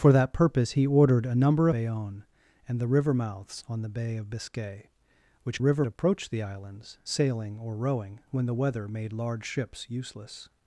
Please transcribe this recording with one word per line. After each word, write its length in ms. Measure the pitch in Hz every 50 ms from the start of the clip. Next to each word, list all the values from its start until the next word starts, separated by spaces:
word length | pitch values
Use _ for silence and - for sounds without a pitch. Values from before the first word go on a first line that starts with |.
For 100 | - 143 131
that 200 | 135 127 - -
purpose 380 | - 170 160 - 135 120 -
he 160 | - 143 135
ordered 400 | 139 139 143 147 135 127 120 110
a 80 | 127 120
number 340 | 123 135 143 151 151 165 165
Bayonne 560 | 147 117 113 113 113 110 107 101 98 101 - _ _ _ _ _ _ _ _
and 140 | - 123 117
the 60 | 120
river 260 | 117 131 143 143 151 135
mouths 500 | 123 117 107 98 95 98 - - - - -
on 120 | 117 113
the 60 | 110
Bay 300 | 107 101 117 117 117 113
of 120 | 110 107 104
Biscay, 600 | 113 113 - - - 120 107 101 98 98 - _ _ _ _ _ _ _ _ _ _ _ _
which 160 | 127 113 -
river 260 | 123 143 143 147 143
approach 460 | 117 - - - 180 196 - - -
the 100 | - 110
islands, 560 | 107 98 98 98 98 98 98 104 110 - - _ _
sailing 540 | - - - 147 135 123 113 110 104 104 107
or 180 | 117 113 107
rowing, 440 | 107 120 135 135 120 104 98 101 107 _ _
when 160 | - 131 123
the 80 | 120 120
weather 340 | 117 135 139 120 113 104 101
made 240 | 110 110 110 107
large 320 | 110 110 117 117 117 110 -
ships 460 | - - 143 120 - - - - -
useless. 580 | 117 127 127 - - 107 107 - - - - - _ _ _